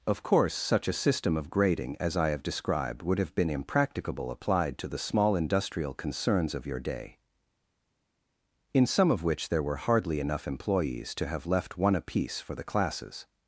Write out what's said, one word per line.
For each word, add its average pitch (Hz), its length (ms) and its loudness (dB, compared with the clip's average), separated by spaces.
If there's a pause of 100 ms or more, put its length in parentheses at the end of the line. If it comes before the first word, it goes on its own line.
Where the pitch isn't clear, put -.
"Of 107 160 0
course 127 320 4
such - 320 0
a 92 60 0
system 98 440 2
of 76 140 -4
grading 90 480 2
as 85 180 0
I 80 120 2
have 73 120 -2
described 71 600 -2
would 92 160 2
have 92 160 -2
been 82 160 2
impracticable 71 800 -2
applied 85 480 0
to - 80 -6
the 71 100 -6
small 107 380 2
industrial 82 580 0
concerns 82 640 0
of 67 100 -6
your 67 140 -4
day, 60 400 -6 (1500)
in 127 140 6
some 180 240 4
of 90 120 0
which 80 280 0
there 80 120 2
were 71 140 -2
hardly 87 420 0
enough 71 280 -2
employees 69 680 -2
to 80 100 -2
have 78 200 -6
left 90 300 0
one 98 180 2
apiece - 460 -2
for - 140 -10
the - 100 -8
classes. - 600 -4 (220)